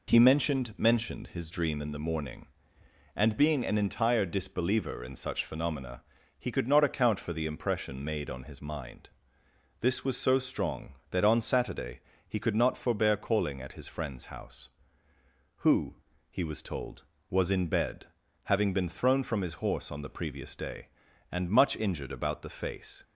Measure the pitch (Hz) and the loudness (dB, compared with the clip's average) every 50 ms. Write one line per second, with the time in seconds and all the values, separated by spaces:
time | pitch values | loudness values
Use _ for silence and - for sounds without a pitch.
0 | _ - 120 117 120 127 139 147 - - 139 135 127 117 - - 107 113 120 113 | _ 6 6 8 8 8 6 6 2 0 0 -2 -2 -6 -4 2 2 4 4 2
1 | 110 - - 53 - - - 87 85 78 - 87 85 80 76 73 73 73 73 73 | 0 -4 -8 -8 -8 -8 -6 -6 -6 -4 -2 0 0 0 0 -2 -4 -4 -4 -4
2 | 76 82 82 80 73 64 55 52 - - _ _ _ _ _ _ - - _ _ | -2 -2 -2 -2 -4 -6 -10 -12 -16 -20 _ _ _ _ _ _ -20 -20 _ _
3 | _ _ _ - 107 113 104 113 143 160 156 135 113 80 107 107 101 95 - - | _ _ _ 2 2 2 4 4 4 4 4 0 0 0 0 2 0 0 0 0
4 | 113 117 123 113 98 87 82 95 - - _ 92 85 90 107 110 80 78 65 60 | 0 2 2 2 0 0 0 -2 -2 -2 _ -2 0 2 2 2 0 -2 -6 -6
5 | 62 65 67 - - 78 67 - - - - 80 82 85 80 69 65 62 62 58 | -8 -8 -8 -6 -4 -4 -4 -4 -6 -6 -4 -2 -2 -2 -2 -4 -8 -10 -12 -12
6 | _ _ _ _ _ _ _ _ - 127 113 139 113 123 143 151 147 139 - - | _ _ _ _ _ _ _ _ -8 -2 -2 -2 0 4 4 4 4 4 2 2
7 | 127 117 104 - - - 82 80 78 78 76 - - 101 92 87 - - 67 67 | 2 2 2 2 -2 -6 -4 -2 -2 -4 -4 -4 -2 -2 -2 -2 -4 -8 -6 -6
8 | 71 76 78 76 71 71 65 64 64 71 71 - 76 73 76 71 64 58 52 50 | -4 -4 -4 -4 -4 -6 -6 -8 -8 -12 -12 -8 -6 -6 -6 -6 -8 -10 -14 -16
9 | - - _ _ _ _ _ _ _ _ _ _ _ _ _ _ - 127 127 - | -20 -20 _ _ _ _ _ _ _ _ _ _ _ _ _ _ 0 0 0 2
10 | - 135 123 - - 131 131 135 127 - - - 95 78 69 60 53 57 - - | -2 -2 -2 2 2 4 4 4 2 -2 -2 -2 -2 -2 -2 -4 -10 -14 -18 -20
11 | _ _ - 92 92 107 113 120 - - - 127 120 - 82 69 64 62 62 - | _ _ 0 4 4 4 4 4 2 2 2 2 0 0 -4 -6 -6 -8 -10 -14
12 | _ _ _ _ _ _ - 107 - 117 101 110 120 113 - - - 123 117 101 | _ _ _ _ _ _ -6 -2 0 0 2 4 2 2 2 0 -2 -2 2 2
13 | 110 107 107 101 - - 113 107 90 76 69 67 65 67 - - - - - - | 4 2 2 0 0 0 2 2 2 0 -4 -6 -8 -10 -8 -10 -10 -8 -6 -4
14 | 80 73 67 64 - - 69 58 53 - - - - - _ _ _ _ _ _ | -4 -4 -4 -8 -8 -8 -8 -12 -10 -12 -12 -12 -12 -14 _ _ _ _ _ _
15 | _ _ _ _ _ _ _ _ _ _ _ _ - 156 139 95 73 65 - - | _ _ _ _ _ _ _ _ _ _ _ _ 4 6 6 6 4 -2 -10 -16
16 | _ _ _ _ _ _ _ - 87 76 78 - - - 76 67 60 57 55 - | _ _ _ _ _ _ _ -4 -2 -2 -4 -6 -6 -6 -4 -4 -4 -6 -10 -14
17 | _ _ _ _ _ _ - 95 92 85 98 92 90 82 90 87 78 62 55 - | _ _ _ _ _ _ 2 2 4 4 2 2 2 2 2 0 0 0 -4 -10
18 | - - _ _ _ _ _ _ _ - 104 95 104 101 90 95 90 85 - - | -18 -20 _ _ _ _ _ _ _ 0 2 2 2 2 2 0 0 -2 -4 0
19 | - 127 131 135 131 - 117 104 95 85 - - 113 104 87 73 - - 73 73 | 2 2 2 2 0 -2 -2 -2 -2 -4 -4 -2 0 0 0 0 -2 -6 -6 -6
20 | 71 64 - - 85 78 64 67 64 - - - 78 69 58 50 - _ _ _ | -8 -8 -6 -6 -6 -6 -4 -6 -8 -8 -8 -6 -6 -6 -6 -10 -12 _ _ _
21 | _ _ _ _ _ _ - 90 90 87 101 123 139 135 - - 110 101 90 76 | _ _ _ _ _ _ -4 -4 -2 4 4 4 4 4 2 -2 0 0 0 -2
22 | 69 64 67 65 - 76 76 - - 78 - - - 73 58 50 - - - - | -4 -6 -4 -2 -2 -2 -2 -4 -8 -12 -8 -6 -6 -6 -6 -8 -12 -14 -14 -14
23 | - _ _ | -16 _ _